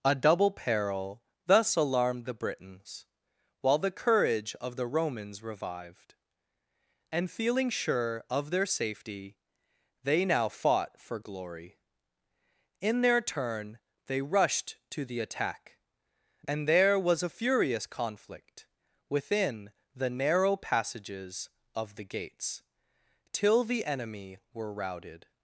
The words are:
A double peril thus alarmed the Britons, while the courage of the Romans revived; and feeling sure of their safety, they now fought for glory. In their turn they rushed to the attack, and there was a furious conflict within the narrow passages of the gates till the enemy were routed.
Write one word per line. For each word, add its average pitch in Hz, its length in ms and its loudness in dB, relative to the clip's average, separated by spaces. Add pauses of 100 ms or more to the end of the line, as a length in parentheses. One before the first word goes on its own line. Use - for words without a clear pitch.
A 139 120 4
double 170 340 6
peril 104 720 -2 (240)
thus 208 300 6
alarmed 127 500 2
the 123 80 -4
Britons, 95 720 -8 (560)
while 135 160 4
the 185 140 -2
courage 143 680 2
of 127 160 -6
the 123 120 -2
Romans 117 560 -4
revived; 90 720 -10 (960)
and 175 180 0
feeling 247 400 0
sure 120 580 -2
of 147 220 -2
their 185 160 0
safety, 104 720 -6 (640)
they 160 240 0
now 127 240 2
fought 107 500 0
for 113 200 -8
glory. 90 580 -10 (1040)
In 233 220 0
their 240 180 4
turn 110 580 -4 (280)
they 135 160 0
rushed 160 560 0 (140)
to 147 120 -4
the 120 160 -6
attack, - 600 -6 (680)
and 147 180 -2
there 190 320 6
was 175 240 2
a 175 140 -6
furious 208 500 0
conflict - 840 -8 (420)
within 139 640 -2 (200)
the 127 160 0
narrow 170 460 2
passages 101 960 -4 (260)
of 107 200 -6
the 107 100 -10
gates - 580 -8 (680)
till 220 320 4
the 233 180 -2
enemy 107 540 -6 (160)
were 110 180 -6
routed. 90 540 -8 (180)